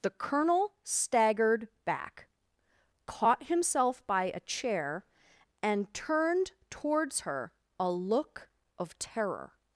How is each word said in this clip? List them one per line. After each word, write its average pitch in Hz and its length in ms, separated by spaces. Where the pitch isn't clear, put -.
The 196 80
Colonel 349 640
staggered 220 840
back, - 420
caught 233 380
himself 277 640
by 185 260
a 180 60
chair, 170 680
and 202 320
turned 330 600
towards 302 500
her 139 320
a 180 120
look 190 580
of 175 180
terror. 165 560